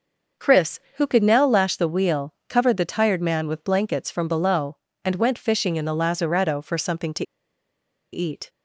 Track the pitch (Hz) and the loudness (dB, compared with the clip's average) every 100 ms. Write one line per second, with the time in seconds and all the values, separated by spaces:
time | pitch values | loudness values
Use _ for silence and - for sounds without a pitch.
0 | _ _ _ _ - 226 165 - _ - | _ _ _ _ 4 6 4 -8 _ -4
1 | 285 240 208 233 285 208 190 - 165 175 | 2 4 4 4 4 2 2 -2 -2 0
2 | 190 151 143 _ _ 240 247 196 170 - | 0 -2 -4 _ _ 0 2 0 -2 0
3 | 220 185 170 160 156 156 - 190 208 143 | 0 0 -2 -2 -4 -6 -2 -2 0 -4
4 | - - 165 160 185 175 143 - _ _ | -6 -6 -2 0 0 0 -2 -10 _ _
5 | 185 185 233 233 - 220 180 165 151 156 | -6 -2 -2 -2 -2 -2 -2 -2 -4 -2
6 | 165 175 165 175 180 147 - 165 - 165 | -2 -2 -2 0 0 -4 -4 -6 -4 -4
7 | 160 - - _ _ _ _ _ _ _ | -6 -6 -10 _ _ _ _ _ _ _
8 | _ 160 170 - - _ | _ -6 -6 -6 -14 _